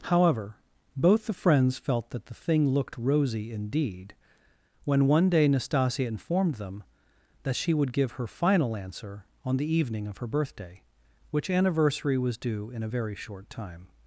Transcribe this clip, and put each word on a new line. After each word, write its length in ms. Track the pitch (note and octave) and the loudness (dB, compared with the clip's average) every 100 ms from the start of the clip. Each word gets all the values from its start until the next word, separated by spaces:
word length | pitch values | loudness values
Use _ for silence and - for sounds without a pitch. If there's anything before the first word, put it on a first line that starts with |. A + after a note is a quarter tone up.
However, 540 | - F3 F3 A#2+ G#2 - _ _ _ | 2 4 4 2 -6 -12 _ _ _
both 320 | C3+ E3 A3 - | 2 4 4 0
the 60 | |
friends 440 | G3 F#3 C#3+ C3 B2+ | 0 4 6 4 2
felt 320 | - A#2+ - | -2 -4 -4
that 160 | A#2 | -12
the 80 | - | -10
thing 400 | - - D#3 C#3+ | -8 0 2 4
looked 240 | C3+ C3 - | 2 -2 -4
rosy 540 | A#2+ D3+ C#3 A2 A2 | 0 2 0 -2 -6
indeed 640 | A2+ G#2 D3 C3 F2+ G2 - _ _ _ _ _ _ | -6 -4 -2 -2 -6 -14 -20 _ _ _ _ _ _
when 240 | - C#3 C3+ | 0 2 4
one 220 | D3+ F#3 | 4 4
day 180 | E3 D3 | 4 4
Nastasia 580 | C#3 - C#3+ B2+ - | 2 0 0 0 -2
informed 500 | B2 G#2+ - F3 F#3 | -4 -4 -2 0 0
them 280 | A2+ F#2+ G2 - _ _ _ _ _ | -2 -8 -10 -16 _ _ _ _ _
that 120 | C3+ | -6
she 180 | B2+ - | -4 0
would 200 | D#3 C3+ | 2 0
give 200 | C#3 C3 | 0 -2
her 140 | - A#2 | -2 -10
final 500 | - F3 G3 B2 A2 | -2 2 4 2 -2
answer 500 | F#2+ - G#2 G2+ - _ | -8 -10 -12 -14 -18 _
on 140 | C3 C3 | -2 -2
the 140 | D3+ | 2
evening 360 | E3 C3 A2 G#2 | 0 0 -4 -6
of 100 | G2+ | -6
her 100 | A#2 | -4
birthday, 540 | C#3+ C#3+ - F2+ F2+ _ _ _ _ _ | -4 -4 -8 -14 -16 _ _ _ _ _
which 200 | D3 - | -4 0
anniversary 680 | F#3 F#3+ D#3+ D3+ - C#3+ C3 | 2 2 4 2 2 0 0
was 200 | B2 A#2 | 0 -2
due 340 | A#2+ G#2+ G#2+ | -4 -4 -6
in 80 | A#2+ | -6
a 60 | A2 | -4
very 300 | A#2+ A2 G2+ | -4 -4 -8
short 340 | - G2 G2 | -12 -14 -12
time. 380 | - G2 E2+ F2+ _ | -10 -10 -12 -18 _